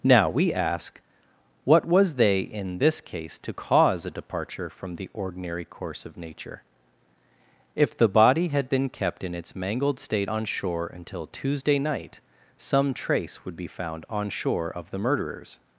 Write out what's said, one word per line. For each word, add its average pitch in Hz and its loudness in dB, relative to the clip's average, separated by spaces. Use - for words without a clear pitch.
Now, 113 6
we 147 0
ask, 85 -2
what 151 6
was 175 4
they 104 4
in 95 -6
this 151 2
case - -8
to - -8
cause 110 2
a 90 -4
departure 85 -6
from 90 -8
the 92 -8
ordinary 90 -6
course - -10
of 82 -12
nature?... 82 -12
If - 2
the 113 4
body 123 6
had 139 -2
been 135 2
kept - -2
in 87 -4
its 85 -10
mangled 123 -2
state 101 -2
on 110 -2
shore 85 -2
until 90 -8
Tuesday 139 0
night, 139 -4
some 139 2
trace - -2
would 87 -8
be 90 -6
found 82 -6
on 104 -2
shore 92 -2
of 87 -10
the 98 -6
murderers. 107 -4